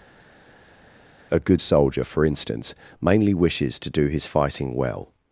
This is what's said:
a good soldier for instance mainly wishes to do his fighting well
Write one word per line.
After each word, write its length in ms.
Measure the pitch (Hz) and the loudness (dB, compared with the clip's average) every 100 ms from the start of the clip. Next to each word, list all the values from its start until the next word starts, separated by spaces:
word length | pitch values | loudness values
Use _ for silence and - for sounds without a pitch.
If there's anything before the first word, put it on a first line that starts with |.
| _ - - - - - - - - - - - - | _ -20 -20 -20 -20 -20 -20 -20 -20 -20 -20 -20 -2
a 60 | 82 | -2
good 240 | - 90 | 2 2
soldier 460 | - 78 69 65 64 | 4 4 2 0 -4
for 200 | - 78 | 0 0
instance 480 | 71 - 55 - - - - | 0 -4 -4 -6 -8 -20 -4
mainly 320 | 85 107 101 | 2 4 2
wishes 460 | 90 85 - 67 - | 2 0 0 -4 -4
to 100 | - | -4
do 180 | 78 73 | -2 0
his 180 | 76 - | -2 -2
fighting 480 | 78 71 - 67 | 0 0 -2 -6
well 380 | 62 64 50 95 _ _ | -4 -4 -6 -14 _ _